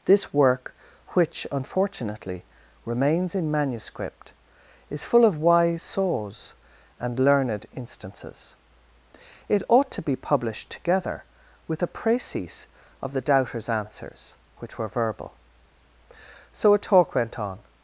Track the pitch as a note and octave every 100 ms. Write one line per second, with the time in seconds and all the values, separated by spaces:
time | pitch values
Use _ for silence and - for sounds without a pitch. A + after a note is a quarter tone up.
0 | - G3 - C#3+ C3+ C3 - _ - -
1 | - - E3 - - C#3 C3+ F#3 G3 -
2 | A2 G#2+ - F#2 - _ _ _ - A#2
3 | C#3 E3+ F#3 F#3+ D#3 D3+ C#3+ A#2 - -
4 | G2 _ - _ _ _ - - _ D#3
5 | - A#3+ A3+ D#3 D#3+ E3+ E3+ E3 - -
6 | F#3+ C3 G#2 G#2+ - - _ - _ _
7 | B2 B2 C3+ C#3+ C3 G#2 - - A#2+ -
8 | F#2+ - - - - - _ _ _ _
9 | _ - - - - G#3 - B3 C4+ -
10 | D#3+ C3 - C#3 A#2+ G#2 - - - F#3
11 | - D2+ - _ _ _ - D#3+ E3 -
12 | A3 B3 - A#2 F2 - - _ - _
13 | C3 C#3 C#3 C3+ B2+ A#2+ A2 A2+ G#2 -
14 | - - - - _ _ A#2 - A2 B2
15 | A2+ - - _ _ _ _ _ _ _
16 | _ - - - - - G#3 G3+ - F#3
17 | E3+ C3+ A#2 - G2+ G2 _ _